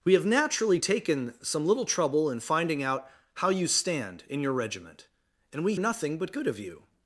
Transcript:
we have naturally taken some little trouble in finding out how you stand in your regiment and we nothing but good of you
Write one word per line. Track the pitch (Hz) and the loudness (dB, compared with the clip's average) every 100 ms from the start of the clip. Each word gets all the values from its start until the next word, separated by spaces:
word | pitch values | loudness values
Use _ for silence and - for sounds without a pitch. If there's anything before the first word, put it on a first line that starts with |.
we | - | 6
have | 185 | 4
naturally | 175 226 302 - 220 175 | 6 2 2 0 2 2
taken | - 214 208 143 120 - | 2 0 2 -2 -2 -8
some | - 156 156 | -6 -2 2
little | 240 | 2
trouble | 220 - 151 151 156 | 2 0 2 2 0
in | 120 | -2
finding | - 160 170 147 | 0 0 0 0
out | 135 135 - - _ | 0 -2 -4 -20 _
how | - 180 | -2 0
you | 190 165 | 2 2
stand | - 185 156 101 87 - | 0 0 -4 -6 -12 -8
in | 139 | -4
your | 139 | -2
regiment | 131 110 95 85 78 - _ _ _ _ | -2 -2 -6 -14 -20 -20 _ _ _ _
and | 143 | -4
we | 180 190 | -2 0
nothing | 214 226 147 160 | -2 -2 -4 -4
but | 185 | -6
good | 285 269 | -4 -4
of | 104 | -4
you | 95 78 _ _ | -10 -14 _ _